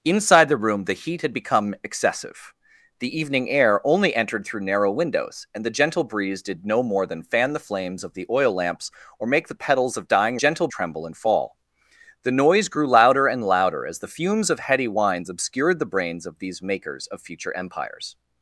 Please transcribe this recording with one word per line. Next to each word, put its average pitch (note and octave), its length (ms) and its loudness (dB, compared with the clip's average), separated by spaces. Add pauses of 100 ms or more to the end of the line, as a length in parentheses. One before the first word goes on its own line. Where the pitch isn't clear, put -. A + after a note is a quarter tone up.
Inside E3+ 460 6
the C#3+ 80 4
room G#2 280 0
the F#2+ 120 -2
heat - 240 -8
had C#3 120 -4
become G#2+ 500 0
excessive, - 720 -4 (420)
the B2+ 220 -6
evening C#3 320 -2
air A#2 340 4
only E3+ 300 4
entered A2 320 -2
through G2+ 180 -6
narrow G2+ 260 2
windows, A#2 640 -2
and A2 100 -8
the B2+ 140 -4
gentle D#3+ 260 2
breeze G2 380 -4
did F#2 240 -8
no A2 160 2
more G2 240 0
than E2+ 160 -8
fan B2 320 0
the D3+ 60 -4
flames F#2 440 -6
of F#2 120 -12
the F#2 120 -8
oil B2+ 240 2
lamps F2+ 380 -2 (300)
or G#2+ 80 -4
make C#3+ 200 0
the - 140 -14
petals C3 360 0
of G2 100 -10
dying A2+ 340 2
gentle D#3+ 260 0
tremble E2 380 -6
and E2 140 -12
fall. F#2 400 0 (640)
The B2+ 80 -2
noise D#3 380 4
grew D3+ 200 -2
louder B2+ 380 6
and A#2+ 200 -2
louder F2+ 380 2
as E2 140 -10
the - 160 -12
fumes G3 340 -2
of D#3+ 120 0
heady C3 280 0
wines F#2+ 400 0
obscured C#3+ 500 -2
the G#2 140 -4
brains F2 320 -4
of E2+ 140 -12
these F#2 240 -10
makers F2 460 -6
of G2 120 -14
future - 340 -10
empires. - 600 -10 (240)